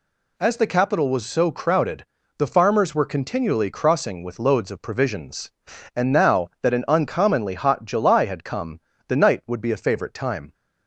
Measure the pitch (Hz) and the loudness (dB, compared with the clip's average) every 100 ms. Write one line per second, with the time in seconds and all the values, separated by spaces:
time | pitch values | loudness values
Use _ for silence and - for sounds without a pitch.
0 | _ _ _ _ 202 233 220 180 202 185 | _ _ _ _ -2 0 0 2 2 0
1 | 135 127 110 - 170 - - 180 127 - | 0 0 -2 0 0 0 0 0 0 -6
2 | - _ _ _ 143 175 185 214 185 151 | -14 _ _ _ 2 4 4 4 0 0
3 | 139 143 135 254 240 117 101 - 151 170 | -2 -2 -2 -2 0 0 -2 0 0 2
4 | 120 90 90 - 123 135 95 98 - 107 | -2 -8 -10 -2 2 2 0 -10 -8 -2
5 | 131 101 69 - - _ _ - - - | -2 -2 -10 -14 -16 _ _ -20 -10 -4
6 | 127 143 180 98 87 _ 127 123 - 160 | 2 4 4 2 -2 _ 0 0 0 0
7 | 147 - 208 143 101 92 139 - 110 113 | 0 0 0 0 -2 -2 -2 -2 -4 0
8 | 139 220 110 90 - 107 82 82 _ _ | 2 2 0 -6 -8 -8 -8 -12 _ _
9 | _ 131 196 127 - 120 117 107 139 117 | _ 2 2 2 -4 -4 -2 -2 -2 -2
10 | 80 - 131 92 71 _ _ _ | -4 -6 -6 -6 -10 _ _ _